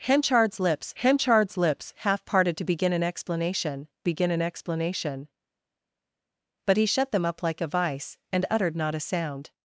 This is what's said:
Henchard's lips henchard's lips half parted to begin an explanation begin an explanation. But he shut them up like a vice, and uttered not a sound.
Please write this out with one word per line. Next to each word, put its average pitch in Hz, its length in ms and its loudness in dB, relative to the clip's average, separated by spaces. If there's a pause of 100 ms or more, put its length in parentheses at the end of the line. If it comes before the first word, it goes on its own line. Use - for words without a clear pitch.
Henchard's 254 540 2
lips 175 420 0
henchard's 247 560 4
lips 175 400 0
half 202 280 -2
parted 180 320 2
to 165 80 -4
begin 180 260 2
an 170 120 2
explanation 165 840 -4 (160)
begin 175 260 0
an 165 120 0
explanation. 165 840 -4 (1400)
But 196 120 4
he 214 80 4
shut 262 260 -2
them 175 140 0
up 170 180 -4
like 165 180 -2
a 165 60 -2
vice, 151 500 -4 (140)
and 185 180 0
uttered 185 280 0
not 156 180 -2
a 156 60 -4
sound. 151 500 -6 (180)